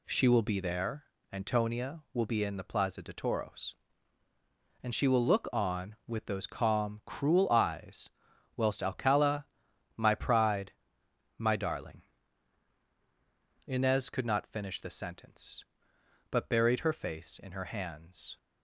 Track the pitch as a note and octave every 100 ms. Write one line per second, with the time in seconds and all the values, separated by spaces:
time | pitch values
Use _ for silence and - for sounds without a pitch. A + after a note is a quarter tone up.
0 | - - B2+ A#2+ G#2+ G2 F2 F2+ G2 D3
1 | _ _ _ G2 G2 B2 A#2 A#2+ B2+ D#3+
2 | _ A#2+ A2 G#2+ G2+ G2 - G#2+ F#2+ -
3 | F2 - B2 G2 - - - - _ _
4 | _ _ _ _ _ _ _ _ B2 -
5 | C#3 B2+ A#2+ G3+ - A#2+ G2 F2+ F#2+ A2
6 | - A2+ - G2 - - A#2 G#2+ G#2+ G#2
7 | - - C#3+ F3 G3 A#2 F2+ D#2+ F2 -
8 | - _ _ _ _ - A2 G2+ F#2+ -
9 | C3+ C#3+ D3 D3 - _ _ _ _ -
10 | A2 G#2+ - A#2 A2 G2+ G2 _ _ _
11 | _ _ _ - A2+ G#2+ F#2+ D2 C#2 E2+
12 | _ _ _ _ _ _ _ _ _ _
13 | _ _ _ _ _ _ - C3 C3 C3+
14 | - - A#2 G#2 - A2 G2 - - -
15 | F#2+ F2 - - - - - _ _ _
16 | _ _ _ B2 - A#2 A#2 B2 D#3+ -
17 | F#2 D#2+ - - G2 F#2+ F#2 A2 F2+ D#2
18 | E2 - - - _ _